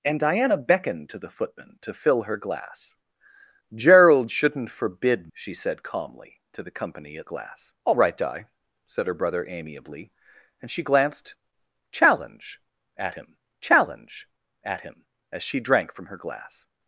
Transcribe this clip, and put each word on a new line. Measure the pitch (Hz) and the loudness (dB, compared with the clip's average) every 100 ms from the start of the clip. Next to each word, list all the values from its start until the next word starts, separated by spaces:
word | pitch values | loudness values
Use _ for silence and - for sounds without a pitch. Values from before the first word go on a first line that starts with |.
And | 151 151 | -2 0
Diana | 151 190 262 180 | 0 2 2 0
beckoned | 123 180 147 85 73 | 2 2 2 -6 -10
to | 98 | -14
the | 87 | -14
footman | - - - - _ | -6 -6 -6 -20 _
to | - | -14
fill | 98 151 123 | 0 2 2
her | 104 | 0
glass. | 104 104 80 - - - - _ _ _ _ - _ _ | -6 -4 -6 -8 -12 -12 -16 _ _ _ _ -20 _ _
"Gerald | 110 131 185 175 139 117 | 2 8 10 10 8 4
shouldn't | - 147 147 113 | 0 0 0 -8
forbid," | - 110 92 127 113 82 | -4 -6 0 0 0 -4
she | - - | -14 -12
said | 85 95 80 - | -6 -6 -6 -8
calmly, | 98 80 62 - _ _ | -8 -8 -14 -20 _ _
to | - | -16
the | 87 | -14
company | - 95 78 73 76 | -10 -10 -10 -16 -16
at | |
glass. | - 82 - - - _ | -12 -12 -12 -16 -20 _
"All | - | 0
right, | 143 92 | 4 2
Di," | - 71 76 107 _ _ _ | 2 -4 -6 -14 _ _ _
said | _ - 92 | _ -6 -4
her | |
brother | 85 90 87 85 | -2 -2 -4 -6
amiably. | 87 78 71 67 73 - _ _ - _ _ | -10 -12 -14 -16 -16 -16 _ _ -20 _ _
And | 123 | -10
she | - | -8
glanced | 135 139 143 151 - - _ _ _ _ _ | 2 2 2 -4 -16 -20 _ _ _ _ _
challenge | - 311 156 60 53 - - _ _ _ | 2 4 2 -4 -16 -20 -20 _ _ _
at | - 95 | -8 -8
him | - 60 _ _ _ | -8 -18 _ _ _
challenge | - 330 180 55 57 - - _ _ _ | 4 4 4 -6 -18 -20 -20 _ _ _
at | 101 95 | -8 -8
him | - - _ _ _ | -10 -20 _ _ _
as | 90 | -8
she | - 135 | -6 -6
drank | 120 123 82 | 2 2 2
from | - 90 | -14 -16
her | 95 | -12
glass. | 85 55 - - - _ | -10 -12 -14 -20 -20 _